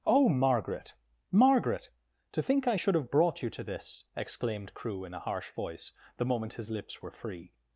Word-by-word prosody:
"Oh, 270 Hz, -1 st, +7 dB
Margaret! 130 Hz, -, +1 dB, 0.4 s
Margaret! 255 Hz, +6 st, +5 dB, 0.4 s
To -, -, 0 dB
think 270 Hz, -1 st, +2 dB
I 235 Hz, -4 st, +4 dB
should 195 Hz, 0 st, +2 dB
have 145 Hz, -7 st, +1 dB
brought 155 Hz, 0 st, +4 dB
you 115 Hz, -, -1 dB
to -, -, -7 dB
this!" -, -, -4 dB
exclaimed 105 Hz, -5 st, -4 dB
Crewe 100 Hz, -5 st, -5 dB
in 90 Hz, 0 st, -10 dB
a 90 Hz, -, -6 dB
harsh -, -, -4 dB
voice, -, -, -4 dB, 0.2 s
the 120 Hz, -, 0 dB
moment 120 Hz, -3 st, -1 dB
his 115 Hz, -1 st, -6 dB
lips 105 Hz, -2 st, -6 dB
were -, -, -9 dB
free. 90 Hz, 0 st, -9 dB
125 Hz, 185 wpm, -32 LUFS, -, 0.4 s, Oh